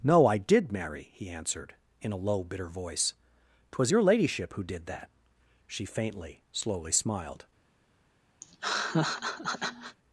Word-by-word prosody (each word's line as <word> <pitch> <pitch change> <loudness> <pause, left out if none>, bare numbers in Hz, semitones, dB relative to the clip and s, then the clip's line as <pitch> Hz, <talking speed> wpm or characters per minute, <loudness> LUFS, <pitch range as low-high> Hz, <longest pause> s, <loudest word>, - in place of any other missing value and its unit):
"No, 160 +2 +9
I 105 -3 +5
did 190 - +5
marry," 80 -8 -7
he - - -11
answered, 80 -2 -5 0.2
in 105 - -5
a - - -4
low, 100 0 -1
bitter 95 0 -8
voice. 85 -6 -1 0.6
"'Twas 130 +6 +2
your 225 +3 +6
ladyship 170 - +4
who 100 - -6
did 90 -2 -9
that." 95 - -10 0.6
She 100 - -7
faintly, 110 +1 -6
slowly - - -3
smiled. - - +1
100 Hz, 125 wpm, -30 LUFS, 90-130 Hz, 0.6 s, No